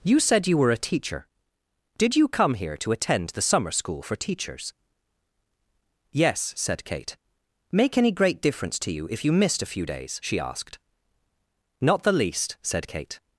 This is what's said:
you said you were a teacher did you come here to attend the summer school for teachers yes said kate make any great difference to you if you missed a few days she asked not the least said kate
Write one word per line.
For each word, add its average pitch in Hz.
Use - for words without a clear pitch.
you 240
said 208
you 175
were 131
a -
teacher -
did 226
you 302
come 170
here 82
to -
attend 104
the -
summer 104
school 76
for -
teachers -
yes -
said -
kate -
make 240
any 240
great 185
difference -
to -
you 78
if 113
you 151
missed 190
a -
few 90
days 67
she 90
asked -
not 156
the 214
least 117
said -
kate -